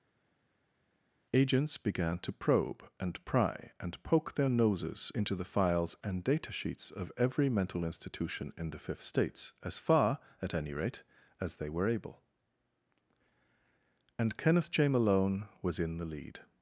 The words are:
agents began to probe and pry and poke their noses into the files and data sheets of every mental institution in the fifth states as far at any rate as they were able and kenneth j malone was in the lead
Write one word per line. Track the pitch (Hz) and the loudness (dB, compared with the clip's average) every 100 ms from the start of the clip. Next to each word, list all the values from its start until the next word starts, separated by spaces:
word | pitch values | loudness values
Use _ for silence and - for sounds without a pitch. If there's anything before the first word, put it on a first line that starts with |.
| 113 _ _ _ _ _ _ _ _ _ _ _ _ | _ _ _ _ _ _ _ _ _ _ _ _ _
agents | 127 135 131 151 - | 4 4 2 2 -2
began | - 95 85 87 | -2 0 0 0
to | - | -6
probe | - - 120 64 - - _ | -4 2 4 2 -6 -16 _
and | 90 - | -6 -6
pry | - 131 101 - - _ | 0 2 2 0 -14 _
and | 87 - | -8 -8
poke | - 160 - | 0 0 0
their | - 135 | -2 2
noses | 120 113 92 80 - - 120 | 4 4 2 -4 -6 -6 -4
into | 104 | -2
the | 92 87 | -2 -2
files | 104 92 87 85 - | 2 4 2 0 -4
and | 104 92 | -6 -2
data | 90 156 - | 0 0 -2
sheets | - - 73 - | -6 -6 -6 -10
of | 104 90 - | -8 -8 -2
every | 127 139 139 | 0 2 2
mental | 113 92 90 | 2 0 -2
institution | 85 82 - - 85 - 71 - | -4 -4 -12 -6 -6 -4 -8 -6
in | 82 | -6
the | 76 | -6
fifth | - 78 | -8 -6
states | - 143 92 - - _ | -2 0 0 -4 -12 _
as | 90 - | -8 -6
far | - 160 107 143 - _ | 2 4 4 0 -8 _
at | 95 | -4
any | 85 73 | -4 -4
rate | 71 98 - _ _ _ _ | -4 -4 -6 _ _ _ _
as | 87 - | -8 -6
they | 76 | -6
were | 80 101 | -2 0
able | 113 - - _ _ _ _ _ _ _ _ _ _ _ _ _ _ _ _ _ _ _ - | -2 -6 -16 _ _ _ _ _ _ _ _ _ _ _ _ _ _ _ _ _ _ _ -2
and | 113 | -2
kenneth | - 160 175 - | 2 2 4 2
j | - 143 | 0 4
malone | 127 110 95 98 98 107 _ | 4 6 6 4 0 -4 _
was | 92 85 | -4 0
in | 82 | -2
the | 82 | -2
lead | 82 76 - - - _ | -6 -6 -10 -16 -20 _